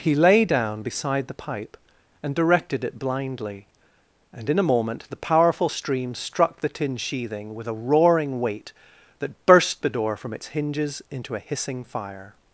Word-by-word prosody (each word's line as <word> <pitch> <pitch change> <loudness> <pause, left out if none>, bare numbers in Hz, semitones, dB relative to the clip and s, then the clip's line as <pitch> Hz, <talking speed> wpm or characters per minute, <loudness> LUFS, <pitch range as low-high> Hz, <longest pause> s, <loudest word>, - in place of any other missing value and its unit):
He 155 -4 +2
lay 185 +9 +7
down 110 - 0
beside 135 +3 -3
the - - -11
pipe - - -9 0.5
and 145 -1 -3
directed 165 -3 +2
it - - -5
blindly; 130 -7 -5 0.7
and 115 - -10
in 150 - +2
a 200 - +4
moment 115 -7 0
the - - -7
powerful 165 +1 +3
stream 130 -4 -3
struck 170 +8 0
the 150 - -1
tin 140 -5 -4
sheathing 110 -3 -6
with 115 +1 -11
a 115 - -3
roaring 150 +3 +3
weight 110 -3 -4 0.5
that - - -8
burst 180 -2 +8
the 145 - +1
door 110 -3 -2
from 120 0 -10
its - - -9
hinges 150 -1 -4
into 125 -4 -8
a - - -5
hissing 130 -2 -5
fire. 100 -2 -10
135 Hz, 170 wpm, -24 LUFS, 115-150 Hz, 0.7 s, burst